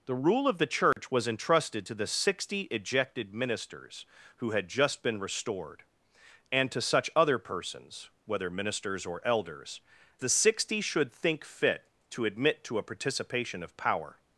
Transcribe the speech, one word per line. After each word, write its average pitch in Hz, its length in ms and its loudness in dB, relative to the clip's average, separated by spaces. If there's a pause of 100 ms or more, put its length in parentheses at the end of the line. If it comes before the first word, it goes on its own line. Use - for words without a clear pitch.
The 127 80 0
rule 202 320 4
of 226 100 2
the 180 100 2
Church - 440 2
was 120 160 2
entrusted 113 580 2
to - 100 -10
the 104 120 -2
sixty - 560 -2
ejected 113 680 -2
ministers 104 720 -6 (320)
who 117 140 -4
had 98 180 0
just 131 340 2
been 113 160 0
restored, 92 640 -6 (680)
and 131 180 2
to 123 100 -2
such - 360 2
other 151 200 4
persons, - 720 -10 (160)
whether 95 240 -2
ministers 98 560 -4
or 90 200 -8
elders, 87 560 -2 (380)
the 127 100 -4
Sixty 214 520 2
should 151 320 2
think 160 320 0
fit - 460 0 (200)
to 120 140 -4
admit 120 400 0
to 113 140 -4
a 98 40 -2
participation 120 800 -6
of - 140 -14
power. 82 420 -2 (200)